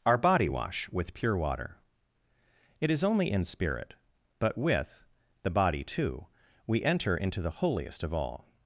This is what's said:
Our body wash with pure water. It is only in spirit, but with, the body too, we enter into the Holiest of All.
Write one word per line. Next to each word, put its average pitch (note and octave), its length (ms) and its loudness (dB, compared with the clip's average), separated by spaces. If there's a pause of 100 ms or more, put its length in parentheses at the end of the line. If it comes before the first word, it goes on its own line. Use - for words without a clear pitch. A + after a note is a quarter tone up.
Our A#2+ 140 4
body A#2+ 320 4
wash B1+ 420 -4
with F2+ 220 -4
pure A2 240 0
water. C#2 400 -4 (1000)
It D#3 100 0
is D#3 140 2
only G3+ 260 2
in F#2+ 140 2
spirit, D2 500 -4 (460)
but - 180 0
with, A#2 460 -2 (400)
the F#2 80 0
body E2+ 320 2
too, D#2 420 -4 (400)
we A2+ 180 0
enter D3+ 320 2
into F#2+ 240 -2
the E2 120 -2
Holiest - 520 -2
of D#2 80 -4
All. C2 400 -6 (140)